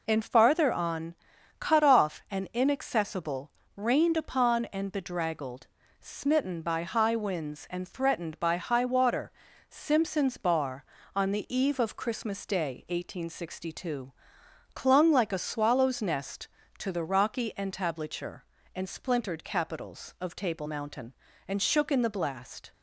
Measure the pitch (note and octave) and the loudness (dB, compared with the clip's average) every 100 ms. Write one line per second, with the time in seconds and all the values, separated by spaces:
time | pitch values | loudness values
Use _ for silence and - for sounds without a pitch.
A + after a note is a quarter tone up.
0 | - A3 - A#3 A#3 D#4 C#4+ - E3+ D#3+ | 2 0 4 6 6 6 2 2 -2 -2
1 | E3 - _ _ _ _ - D#4 D4 B3 | -6 -10 _ _ _ _ 2 4 8 6
2 | D3+ - _ G3 G3 A#3 C#4 C#4+ - A3+ | 6 -2 _ -6 -4 0 2 0 0 -2
3 | G3+ F#3 D#3 C3+ D3 _ _ - G#3+ C#4 | 0 -4 -4 -6 -6 _ _ -6 2 4
4 | E4+ E4 - C4 A#3+ A#3 A#3 G3 G3 G3 | 4 2 -2 0 2 2 -2 -4 -4 -4
5 | F3+ F3+ D#3+ D#3 C3+ B2+ - _ _ _ | -4 -2 -2 -4 -8 -8 -16 _ _ _
6 | - - C#4+ D#4 F#3 E3+ D#3+ E3 E3+ A3+ | -18 -4 2 2 2 -4 -2 -2 0 0
7 | A3 A#3 G#3 F3 D3+ D3 - F3+ F3+ - | 2 2 -2 -2 -4 -8 -8 -8 -8 0
8 | C4+ C4+ E3+ D3+ E3+ F3 - A#3+ B3 B3+ | 0 0 -4 -2 -2 -2 0 0 2 2
9 | B3+ E3 A2 _ - - _ - - D#4 | 2 0 -6 _ -20 -20 _ -16 2 2
10 | E4 D#4 C4+ - F3+ E3 C#3 C3 _ - | 2 2 0 0 0 2 0 -6 _ -20
11 | - G3 G3 G3+ - B3+ C#4 C#4 A3 - | -8 -2 0 -2 -2 0 0 2 -2 -2
12 | - A3 A3 F#3+ - F#3+ D3 C3 - F3 | -6 -4 -6 -8 -2 -2 -2 -6 -4 -4
13 | F3 F#3 E3 - E3 - E3+ D#3 F3 C#3 | -4 -6 -6 -6 -10 -8 -10 -8 -6 -6
14 | B2+ _ - - - - _ - C4 C4+ | -8 _ -20 -20 -20 -20 _ -2 4 6
15 | E4 D4 A3 F#3 - - A3 B3+ C4 B3 | 8 6 4 -2 -4 0 2 4 2 0
16 | G3+ C#3 - - - _ _ - - F3 | -2 -2 -4 -14 -16 _ _ -8 -4 -4
17 | E3 F#3+ G#3+ - A#3 - G3 F#3 F3+ E3 | 0 2 2 0 -4 -4 -6 -2 -4 -2
18 | D3+ - B2 G#2+ _ _ _ - F#3 - | -6 -6 -8 -10 _ _ _ -8 -8 -6
19 | - A#3+ A3 E3 - F#3+ E3 - G#2 E2+ | -2 -2 0 -8 -4 -4 -2 -6 -10 -12
20 | - _ F3+ - F#3+ D#3+ D3+ D3+ D3 - | -18 _ -10 -4 -6 -4 -6 -6 -8 -10
21 | A#2 _ _ _ - G3 - D#4 D4 C4 | -12 _ _ _ -6 -4 0 0 2 0
22 | A#3 G3+ D3+ B2+ A#2+ - - _ | 0 0 -4 -4 -14 -16 -18 _